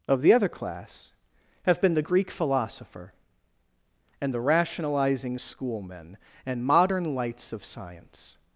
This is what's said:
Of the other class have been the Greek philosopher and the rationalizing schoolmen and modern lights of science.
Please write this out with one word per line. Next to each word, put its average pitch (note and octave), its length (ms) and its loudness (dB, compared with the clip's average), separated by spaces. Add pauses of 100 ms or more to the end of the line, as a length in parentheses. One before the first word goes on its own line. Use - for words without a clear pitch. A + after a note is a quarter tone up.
Of C3+ 140 4
the E3+ 120 6
other G#3+ 160 4
class - 640 -10 (500)
have F3 180 4
been F3+ 120 4
the D#3 80 4
Greek F3+ 320 2
philosopher A2+ 800 -2 (1080)
and C#3 120 0
the A#2+ 80 0
rationalizing C#3 1000 0
schoolmen F#2+ 800 -8 (280)
and B2 200 -4
modern E3+ 500 2
lights A#2+ 380 -6
of G#2+ 120 -10
science. - 720 -14 (160)